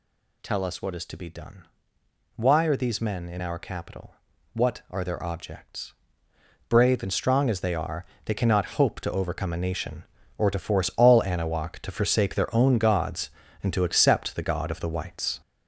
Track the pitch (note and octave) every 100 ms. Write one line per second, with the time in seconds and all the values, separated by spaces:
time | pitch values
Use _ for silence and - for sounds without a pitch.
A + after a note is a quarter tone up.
0 | _ _ _ _ - G#2 F#2 - F#2+ F2
1 | - F2 E2+ E2 D#2+ F#2 - _ _ _
2 | _ _ _ - A#2+ D3+ E3 C3 B2 A2
3 | A2 F#2 F2 F2+ F2 E2+ - F#2 - -
4 | - _ _ _ _ A2 B2 A#2+ _ F#2+
5 | F2+ E2 F2 E2 - E2+ - - - _
6 | _ _ _ _ _ _ _ A#2 B2+ B2+
7 | G2 - - C3 C#3 F#2+ F#2 E2+ D#2+ D#2+
8 | - - - G#2+ A#2 G#2 - - C3+ -
9 | - F#2+ F2+ - F2+ E2+ F2+ F2+ - E2
10 | - _ - - G#2 F#2 - G2+ F#2 -
11 | B2 A#2+ F#2+ F2 E2 D#2+ D#2+ - - -
12 | G#2 - G2+ - - A2+ C3+ A#2+ A2 F#2+
13 | E2 E2+ - - - - G2 F2+ F2 -
14 | - - - - E2+ D#2 D#2+ - E2+ D#2+
15 | - - - - _ _